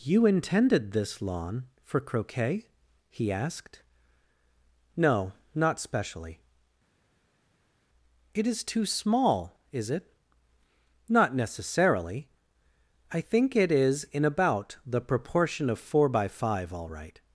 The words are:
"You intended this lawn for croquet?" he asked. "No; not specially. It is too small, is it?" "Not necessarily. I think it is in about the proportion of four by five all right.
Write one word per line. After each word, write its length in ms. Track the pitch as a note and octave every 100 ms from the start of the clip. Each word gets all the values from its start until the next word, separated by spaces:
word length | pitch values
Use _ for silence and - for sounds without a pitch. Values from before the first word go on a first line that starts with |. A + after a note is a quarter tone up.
"You 220 | C3 G#3
intended 680 | A3+ F#3+ - F#3+ B3+ F3+ G#2
this 280 | G#2 G2+ -
lawn 460 | G2 F2+ E2+ A2+ B2+ _
for 160 | - C#3
croquet?" 640 | - A#2 G2+ - A#2 G3+ _ _ _ _ _
he 220 | - G#2+
asked. 520 | F#2+ C#3+ - - - _ _ _ _ _ _ _ _ _ _ _ -
"No; 360 | D#3+ A2 F#2+ - _
not 260 | D#3 D#3+ -
specially. 640 | - A#2 G2 E2+ D#2+ D#2+ _ _ _ _ _ _ _ _ _ _ _ _ _ _ _ _ _ _ _
It 140 | G#3+ A3
is 160 | A3
too 240 | - A3+ G#3
small, 760 | - G#3+ A#3 B3 G2+ E2+ _ _
is 180 | C3 G#2+
it?" 240 | D#3+ _ _ _ _ _ _ _ _ _ _ -
"Not 260 | A3+ D#3+
necessarily. 920 | C3 A2 - G2 - F#3 G#2 E2+ A2 D3 _ _ _ _ _ _ _ _
I 120 | E3+
think 360 | - A3 C4 A#3+
it 160 | F#3
is 320 | C#3+ C3+ C#3+ -
in 140 | C#3+ D3+
about 500 | D3 F3+ G#2+ - - B2+
the 140 | A#2+
proportion 680 | - B2+ - F3 E3 - C#3
of 100 | A2
four 300 | - D#3 D3
by 180 | A#2+ G2
five 460 | - A#2 G2+ F2
all 160 | F2 E2
right. 320 | D#2 D#2 _ _